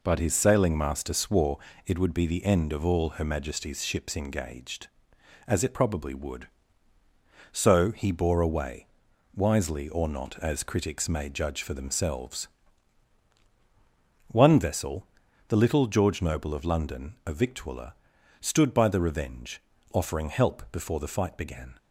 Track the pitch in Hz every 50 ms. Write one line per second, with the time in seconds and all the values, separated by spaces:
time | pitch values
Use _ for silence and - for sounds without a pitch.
0 | _ 95 85 76 82 78 - - - 104 107 101 95 87 78 78 76 71 73 -
1 | - - 85 - - - 107 92 76 71 71 - - - - - _ - 92 82
2 | 92 87 78 85 87 80 85 90 - 98 101 87 78 73 78 73 78 87 90 85
3 | 80 80 - - 80 76 76 73 71 78 - - - 78 69 - - - - 82
4 | _ - - 80 73 71 69 71 64 60 62 62 64 - - - - - _ _
5 | _ _ - _ _ - - - - - 113 90 131 - - - 131 110 104 85
6 | 73 69 67 67 71 69 64 62 - _ _ _ _ _ _ _ _ _ _ _
7 | _ _ _ _ _ _ _ - - - _ - - 113 92 87 87 110 117 -
8 | - 98 87 80 90 87 87 85 85 82 80 80 69 64 60 57 - _ _ _
9 | _ _ _ _ _ _ _ - 92 107 110 110 90 80 78 71 71 76 - 85
10 | 82 78 73 65 67 67 - - 82 80 73 - - - - 92 - 80 71 -
11 | - - 85 76 73 71 71 - 80 73 71 - - - 73 67 67 67 - -
12 | 95 80 71 64 62 64 - - - - _ _ _ _ _ _ _ _ _ _
13 | _ _ _ _ _ _ _ _ _ _ _ _ _ _ _ _ _ _ _ _
14 | _ _ _ _ _ _ - 110 131 151 160 127 - 76 - - - 69 69 95
15 | - _ _ _ _ _ _ _ _ _ 113 104 117 117 - 147 135 110 98 110
16 | 101 101 - - 90 82 78 76 - 78 73 71 73 85 82 82 78 71 69 64
17 | 67 76 - _ _ - 78 76 123 123 - - - 76 64 62 62 58 - _
18 | _ _ _ _ _ _ _ _ - - - 160 156 131 - 120 113 104 95 95
19 | 85 82 73 76 71 64 64 62 60 - - - _ _ _ _ _ _ - 95
20 | 87 - 82 80 78 76 - - 127 85 - - - - - 85 - - 82 76
21 | 71 73 - - 92 85 - - 82 71 62 62 62 62 60 - _ _